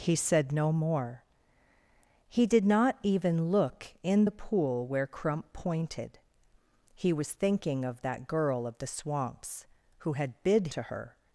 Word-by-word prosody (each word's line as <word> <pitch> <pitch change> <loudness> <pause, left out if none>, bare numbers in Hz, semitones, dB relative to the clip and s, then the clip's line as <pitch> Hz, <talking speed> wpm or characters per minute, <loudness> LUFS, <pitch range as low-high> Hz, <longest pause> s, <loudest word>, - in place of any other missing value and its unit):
He 170 -2 +2
said 155 -3 +3
no 150 +1 +2
more. 155 -7 -1 1.1
He 240 0 +3
did 225 -1 +5
not 220 +5 +5
even 180 -4 +2
look 195 -10 0
in 200 +5 +5
the 210 - +4
pool 140 - -1
where 135 +1 -1
Crump 155 +3 -5
pointed. 165 -3 -5 0.8
He 180 - +1
was 150 -3 -2
thinking 190 -9 0
of 125 -1 -6
that 130 -1 -5
girl 140 -6 0
of 120 -1 -9
the 135 - -7
swamps 140 -2 -6 0.3
who 160 - -3
had 140 -4 -5
bid 195 -3 +4
to 140 - -6
her. - - -10
160 Hz, 155 wpm, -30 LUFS, 135-190 Hz, 1.1 s, did